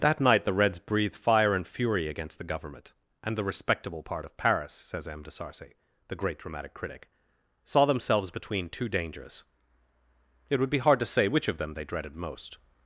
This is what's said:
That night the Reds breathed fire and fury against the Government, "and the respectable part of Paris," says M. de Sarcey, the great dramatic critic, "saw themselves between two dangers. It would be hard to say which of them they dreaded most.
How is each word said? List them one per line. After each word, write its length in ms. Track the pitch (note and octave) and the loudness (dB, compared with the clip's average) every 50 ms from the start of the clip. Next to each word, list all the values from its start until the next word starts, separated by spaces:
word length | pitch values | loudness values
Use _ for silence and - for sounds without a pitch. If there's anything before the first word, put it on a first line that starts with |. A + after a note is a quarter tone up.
That 180 | D#3 D3+ D#3 - | 2 2 2 4
night 260 | C#3 B2+ A#2 G#2 - | 6 6 6 6 4
the 80 | G#2 F#2 | 2 4
Reds 260 | F#2+ G2+ G2+ F2 F2 | 4 4 4 2 -2
breathed 360 | _ - G#2+ G#2+ G#2+ G2 - | _ 0 0 0 0 0 -4
fire 380 | - - A#2 A2+ A2 G#2+ G#2 G2 | -2 2 4 4 6 6 4 2
and 120 | F#2 F2 | 2 -2
fury 420 | - - - B2 A#2 G#2+ F#2 D#2+ | -4 -4 -2 0 0 0 0 0
against 320 | D2+ D2+ D#2+ E2 E2 - - | -2 -4 -6 -6 -6 -8 -8
the 120 | - D#2+ | -4 -6
Government, 400 | D#2 D#2 - D2 C#2+ B1+ _ - _ _ _ _ _ _ - | -6 -6 -6 -10 -12 -14 _ -20 _ _ _ _ _ _ -6
"and 140 | A2 A2 | -4 -4
the 60 | G#2+ G2+ | -2 -2
respectable 580 | G2 F#2 - - - A2+ - - G2+ E2 D#2+ | -2 -4 -4 0 0 0 0 -2 -10 -8 -8
part 240 | D#2 - F2+ D#2+ D2 | -8 -8 -8 -8 -8
of 100 | D2 _ | -10 _
Paris," 380 | - - A#2 G#2+ E2 D2+ D2+ - | 0 2 2 2 2 0 -6 -12
says 340 | - - - - E2+ D2 | -14 -10 -8 -8 -8 -8
M. 140 | E2 D2+ D#2 | -8 -10 -10
de 80 | D2+ - | -10 -10
Sarcey, 440 | - - E2+ D2+ - - D2 B1 _ _ _ _ _ _ _ | -8 -8 -8 -10 -12 -14 -18 -18 _ _ _ _ _ _ _
the 80 | - G2+ | -12 -8
great 240 | E2 F#2+ F#2 D#2 - | -4 -4 -4 -4 -6
dramatic 340 | - F2 D#2 D2 C#2+ D2 _ | -10 -10 -8 -8 -10 -12 _
critic, 340 | - - E2+ C3 - - _ _ _ _ _ _ _ _ _ _ _ _ | -10 -10 -10 -10 -14 -20 _ _ _ _ _ _ _ _ _ _ _ _
"saw 200 | - - D3 C#3+ | 2 4 6 6
themselves 460 | C#3 C#3 A#2+ - - A2+ G#2 G2 F2+ | 6 4 0 2 2 2 2 2 -4
between 360 | - - - - G#2+ G2 F2 | -8 -10 -8 -4 -4 -4 -4
two 220 | E2 - - B2 A2+ | -6 -6 -6 -6 -2
dangers. 540 | G2 F#2 E2+ D#2+ D2+ - B1+ - - - _ _ _ _ _ _ _ _ _ _ _ _ _ _ _ _ _ _ _ _ _ _ | -2 -2 -2 -4 -8 -12 -12 -12 -14 -14 _ _ _ _ _ _ _ _ _ _ _ _ _ _ _ _ _ _ _ _ _ _
It 100 | C#3+ B2+ | 0 0
would 120 | C3 C3 | 2 0
be 80 | C#3+ C3+ | 0 2
hard 180 | B2 D3+ C#3+ A#2 | 6 6 6 6
to 100 | A#2+ - | 4 2
say 160 | - B2 G#2 | 4 4 4
which 200 | G2+ B2+ D#3 - | 4 2 2 0
of 120 | - F2 D#2 | 0 -2 -2
them 160 | D#2+ D#2 D2+ | -4 -6 -4
they 100 | D#2 D#2 | -8 -6
dreaded 300 | - F2+ E2 D2 D2 C#2+ | -4 -4 -6 -6 -6 -8
most. 420 | D#2+ F2 D#2 C2 - - - - - _ _ _ _ _ | -6 -6 -6 -6 -10 -12 -14 -14 -18 _ _ _ _ _